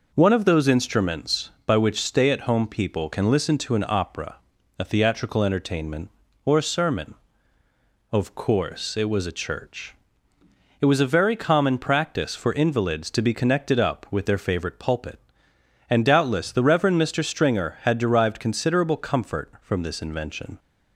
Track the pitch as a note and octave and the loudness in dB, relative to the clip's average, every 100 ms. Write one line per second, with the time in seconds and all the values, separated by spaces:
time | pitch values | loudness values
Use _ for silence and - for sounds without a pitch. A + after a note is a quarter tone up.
0 | _ - F3+ A3+ G3 E3 C#3 B2+ - A2+ | _ 4 4 6 4 4 4 2 2 0
1 | F#2 D#2+ - - - _ - A2 A2 G#2 | 0 -4 -6 -6 -6 _ 2 2 2 0
2 | - - C3+ C3 - A2+ A2 - F#2 - | -2 0 2 0 0 0 0 -4 -4 -4
3 | D#2+ - G2+ D3 - D3 - A2+ - G2+ | -6 -2 0 0 0 -2 0 -2 0 -2
4 | F2 - D#2 - _ _ _ - F#2+ G#2+ | -2 -8 -12 -14 _ _ _ -12 -4 2
5 | A2 A2 A2 A2 G2+ F#2+ - E2+ D#2 D2+ | 2 0 -4 0 0 -2 -4 -6 -6 -8
6 | F2 _ _ _ - D3+ D3 - E3+ G#2 | -10 _ _ _ 0 0 0 -2 -2 -2
7 | D2+ - _ _ _ _ _ _ _ _ | -6 -18 _ _ _ _ _ _ _ _
8 | _ G#2+ F#2 - - G#2 E2 - - A2 | _ -2 -2 -6 0 0 0 -8 -8 -4
9 | G#2+ G#2 F2 - - D2+ - - - _ | -2 -2 -2 -8 -8 -8 -8 -16 -16 _
10 | _ _ _ _ _ _ _ _ C#3+ C#3 | _ _ _ _ _ _ _ _ 2 4
11 | C3 E3 G3+ A3+ - D3+ C#3 B2+ - C#3+ | 4 2 2 -2 2 2 2 0 0 0
12 | D#3+ - D#2 - A#2+ C3+ D#3+ B2+ F#2 D#2 | 0 -4 -6 -4 -2 2 0 2 -2 -4
13 | E2 - A2+ A2 B2 C#3+ - B2 F#2 C#2+ | -2 0 0 0 0 0 0 0 0 -2
14 | - G2+ F#2+ G2+ - F2 E2+ - - B2 | -4 -4 0 -2 0 -2 -4 -6 -4 -2
15 | - - _ _ _ _ _ _ _ A#2+ | -4 -16 _ _ _ _ _ _ _ 2
16 | A#2 D#3 C#3 G2 - - B2+ E3+ G3 E3+ | 4 4 4 -2 -2 0 2 4 2 2
17 | D#3+ - D3+ - D3+ A2 E2 - B2 A#2 | 0 -2 -6 0 0 2 -4 -2 -2 0
18 | A#2 A#2 A2 - A#2 G#2 D#3+ F3+ E3 D3+ | 2 2 2 0 -4 -2 0 0 0 -4
19 | - C3+ G#2 D#2 - - _ F#2+ E2 - | -2 -4 -2 -8 -8 -20 _ -4 -2 -6
20 | D#2+ D#2 D#2 - - F#2+ _ _ _ | -6 -6 -6 -10 -12 -16 _ _ _